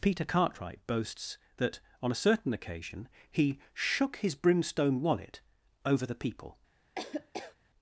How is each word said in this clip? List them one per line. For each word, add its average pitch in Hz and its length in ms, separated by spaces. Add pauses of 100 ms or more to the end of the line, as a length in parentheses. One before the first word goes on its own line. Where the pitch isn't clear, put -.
Peter 180 240
Cartwright - 600
boasts - 500 (200)
that, - 220 (220)
on 123 100
a 120 100
certain 196 320
occasion, 92 540 (220)
he 139 300 (120)
"shook - 440
his 185 180
brimstone 160 680
wallet" 131 420 (440)
over 135 220
the 120 80
people. - 420 (1200)